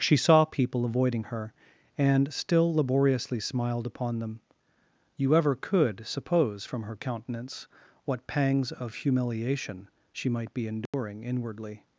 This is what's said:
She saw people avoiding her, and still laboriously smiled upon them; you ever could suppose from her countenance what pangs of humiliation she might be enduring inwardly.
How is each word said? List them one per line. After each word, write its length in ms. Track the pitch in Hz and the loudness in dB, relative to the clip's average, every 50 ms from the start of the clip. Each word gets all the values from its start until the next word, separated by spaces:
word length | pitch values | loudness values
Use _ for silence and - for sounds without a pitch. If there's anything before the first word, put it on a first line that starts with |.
She 160 | - - 156 | 4 4 2
saw 280 | 131 - - 165 156 156 | 4 6 8 8 8 6
people 380 | - - - 127 120 - 123 120 | 4 2 -2 -2 0 0 -2 -2
avoiding 420 | 120 113 127 131 127 120 113 107 | 0 2 2 2 2 2 -2 -4
her, 280 | - 120 113 107 110 _ _ - _ _ _ _ _ _ | -4 -6 -6 -6 -8 _ _ -20 _ _ _ _ _ _
and 380 | - 139 139 139 135 135 143 - | 2 4 4 6 4 2 2 -2
still 400 | - - - 175 165 170 170 160 | -10 -2 2 2 2 4 4 2
laboriously 680 | 151 143 123 131 139 139 139 131 123 - - 131 113 | 2 2 2 2 4 4 4 2 2 -2 -4 -6 -6
smiled 460 | - - - 123 120 120 120 120 113 | -4 -4 -2 -2 -2 -2 -2 -4 -4
upon 320 | 117 _ - 127 120 117 | -8 _ -4 -4 -4 -4
them; 220 | 113 113 110 110 113 _ _ _ _ _ _ _ _ _ _ _ _ _ _ _ | -4 -6 -8 -10 -12 _ _ _ _ _ _ _ _ _ _ _ _ _ _ _
you 200 | - 135 131 151 | -2 2 4 4
ever 180 | 165 151 147 131 | 4 4 2 0
could 540 | - - - 196 185 151 113 98 98 110 | -2 -2 0 2 4 4 2 0 -4 -10
suppose 580 | - - 147 - - 170 175 147 110 104 101 - | -8 -8 -8 -2 0 2 2 2 2 0 -6 -10
from 180 | - - 120 107 | -8 -8 -6 -6
her 120 | 107 113 | -8 -10
countenance 720 | 101 - 131 120 110 113 - 120 117 123 131 - - - _ _ - - _ _ _ _ | -8 -6 -6 -6 -6 -6 -8 -8 -8 -8 -10 -12 -16 -16 _ _ -20 -20 _ _ _ _
what 200 | - 131 120 _ | -4 -4 -4 _
pangs 460 | - - 147 139 135 135 139 131 120 | -4 0 0 2 4 2 2 0 -2
of 240 | - - 127 113 - | -6 -8 -10 -10 -10
humiliation 920 | - - 143 131 127 123 120 117 113 113 120 139 143 - - 98 92 98 - _ _ _ _ _ | -2 0 2 2 2 2 0 -2 -2 -2 -2 -2 -4 -4 -10 -10 -12 -14 -20 _ _ _ _ _
she 160 | - - 131 | -4 -2 -2
might 240 | 120 117 117 113 _ | -2 -2 -4 -6 _
be 140 | 127 113 | -4 -4
enduring 560 | 110 110 110 107 - - 139 117 104 104 107 113 | -4 -4 -6 -6 -4 -4 -6 -4 -6 -8 -8 -6
inwardly. 600 | 120 127 123 117 117 104 107 107 107 107 107 _ _ _ | -4 -4 -4 -4 -6 -8 -8 -10 -10 -12 -14 _ _ _